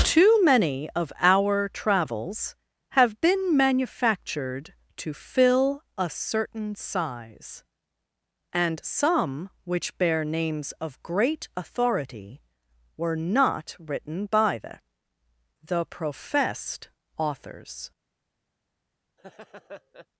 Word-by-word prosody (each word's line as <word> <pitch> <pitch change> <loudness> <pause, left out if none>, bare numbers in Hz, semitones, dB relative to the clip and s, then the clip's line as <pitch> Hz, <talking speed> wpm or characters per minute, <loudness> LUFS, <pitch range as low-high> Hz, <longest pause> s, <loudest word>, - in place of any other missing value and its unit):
Too 405 +6 +7
many 160 - +4
of 170 -4 -3
our 200 +2 +5
"Travels" 185 - -2 0.4
have 240 -4 +5
been 365 0 +3
manufactured 225 - 0 0.2
to 155 - -6
fill 260 - +3
a 185 -2 -1
certain 220 +2 -4
size; 125 - -7 0.9
and 170 -2 0
some 190 - 0
which 175 0 -3
bear 160 -3 +2
names 155 -2 -3
of 160 -5 -8
great 235 - 0
authority 145 - -3 0.6
were 165 -1 -2
not 180 - +1
written 160 +4 -6
by 215 - +3
the 110 - -14 0.8
the 170 +1 -2
professed 160 - -3 0.3
authors. 150 -3 -6
180 Hz, 85 wpm, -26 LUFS, 155-245 Hz, 0.9 s, Too